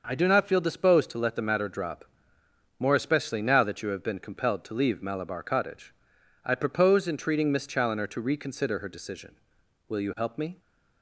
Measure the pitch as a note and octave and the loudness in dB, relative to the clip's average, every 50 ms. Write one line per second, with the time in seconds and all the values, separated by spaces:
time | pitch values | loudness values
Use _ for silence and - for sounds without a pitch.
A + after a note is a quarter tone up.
0 | - A#2+ B2+ C3 F3 F#3 G3 G3+ G3 - F#3+ F#3 E3 E3+ - - - F#3 F3+ D#3+ | -6 -6 -2 0 4 6 6 4 4 4 0 2 2 0 -4 2 6 6 6 6
1 | - - - A#2+ A#2 A2+ A2+ A#2 A2 A2 G#2+ G2+ G#2 G2+ - G#2 F#2 E2+ D#2 - | 6 2 -4 -2 -2 0 0 -2 0 0 0 0 0 -4 -4 -4 -4 -6 -6 -10
2 | - _ _ _ _ _ _ _ _ _ _ _ _ _ _ _ B2+ C3+ C#3+ C3+ | -14 _ _ _ _ _ _ _ _ _ _ _ _ _ _ _ 2 2 2 2
3 | - - D#3+ C#3+ - - - G#2+ G#2+ A#2+ C#3 C3+ A2+ G2+ G2 - - G#2 G2 F#2 | 2 2 0 0 0 -2 -6 -4 2 4 4 4 4 2 -2 -4 -4 -4 -4 -2
4 | - A2+ G2+ F#2 - - F#2+ - - A#2+ G#2 F2 - - A2 A#2 C#3 C3 G2+ - | -4 -6 -6 -6 -8 -12 -8 -2 -2 -2 -2 -2 -6 -8 -2 0 0 0 0 -2
5 | - G2 G2 F#2+ F#2 E2 F#2 F2 - - C3 C3 - - - - - - _ _ | -4 -6 -6 -6 -6 -6 -8 -10 -6 -2 -2 -2 -2 -4 -12 -16 -20 -20 _ _
6 | _ _ _ _ _ _ _ _ _ - B2+ - D3 C3+ - - F3+ F#3+ G3 G3+ | _ _ _ _ _ _ _ _ _ -4 -2 -2 -2 -4 2 4 4 6 4 4
7 | - F3 D#3 C3+ - D#3 D#3 D3+ D#3 D3 C#3 C#3 - - - C3+ B2 A#2 A2 G#2+ | 2 -2 -6 -4 -2 -2 0 0 0 0 0 -2 -4 -4 -2 -2 0 0 0 -2
8 | G#2 G2 - B2 A2 B2+ D3 D3 - C#3 B2+ - C#3+ A#2 G#2+ F2+ F#2+ F#2+ E2+ F2 | -4 -6 -6 -6 -4 -4 -4 -4 -6 -12 -4 -4 -2 -2 -2 -4 -6 -8 -10 -10
9 | - - G2 - - E2 - _ _ _ _ _ _ _ _ _ _ _ A2 G#2 | -10 -10 -10 -12 -12 -20 -20 _ _ _ _ _ _ _ _ _ _ _ -4 -2
10 | G2+ G2+ F#2 - A2+ A2+ - - D3+ E3 F3+ _ _ _ _ _ _ _ _ _ | -2 -4 -2 -4 -4 -4 -4 -6 -6 -6 -6 _ _ _ _ _ _ _ _ _